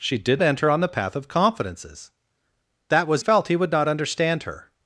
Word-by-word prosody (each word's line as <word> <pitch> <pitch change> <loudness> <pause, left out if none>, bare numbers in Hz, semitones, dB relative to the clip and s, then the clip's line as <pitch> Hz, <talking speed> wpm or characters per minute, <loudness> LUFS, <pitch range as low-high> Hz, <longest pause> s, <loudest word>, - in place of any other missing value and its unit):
She 130 - -1
did 125 +5 0
enter 150 -2 +3
on 150 - +2
the 180 - +1
path 180 - -5
of 140 -1 -8
confidences. 170 - -2 0.8
That 160 +3 +3
was 155 -2 0
felt 215 -1 +2
he 170 - 0
would 180 0 0
not 155 -3 +1
understand 150 +1 -1
her. - - -13
155 Hz, 200 wpm, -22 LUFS, 145-170 Hz, 0.8 s, enter